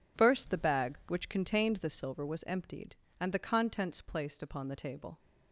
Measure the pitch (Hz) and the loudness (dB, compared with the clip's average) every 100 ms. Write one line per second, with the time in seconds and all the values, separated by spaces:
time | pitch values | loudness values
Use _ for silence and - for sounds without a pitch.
0 | _ - 226 262 - 175 165 139 127 143 | _ 6 8 8 0 2 4 4 2 -4
1 | - 180 - 196 180 214 220 208 156 - | -4 -4 0 -2 2 2 2 0 -2 -4
2 | 135 131 143 165 - 113 - - - - | -6 -4 -4 -4 -4 -6 -6 -12 -12 -16
3 | _ _ 185 190 - 226 226 - 185 - | _ _ -2 -2 2 2 2 -2 -4 -6
4 | - 160 147 - 147 143 135 139 143 139 | -6 -4 -4 -8 -8 -6 -6 -6 -6 -8
5 | - 165 _ _ _ | -12 -14 _ _ _